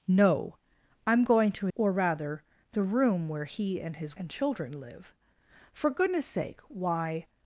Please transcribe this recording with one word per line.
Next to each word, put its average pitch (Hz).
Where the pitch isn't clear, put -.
No. 185
I'm 240
going 226
to 196
or 208
rather, 156
the 208
room 196
where 151
he 190
and 160
his 151
and 175
children 165
live."" 127
For 294
goodness' 359
sake, 175
why 165